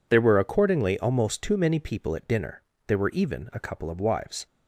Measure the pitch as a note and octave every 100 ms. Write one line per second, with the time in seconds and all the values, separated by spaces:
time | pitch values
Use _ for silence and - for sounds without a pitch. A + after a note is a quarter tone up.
0 | _ A#2 A#2 G2+ G2 - G3+ F3 G2 G2
1 | A#2+ B2+ G#2+ - - G#3 E3 D#3+ - G#2+
2 | - D#2+ - G#2 C#2 - _ _ - G2+
3 | G2+ F3 F3+ C2 F#2 A2+ - - D#2 E2+
4 | G#2+ F#2+ - - - _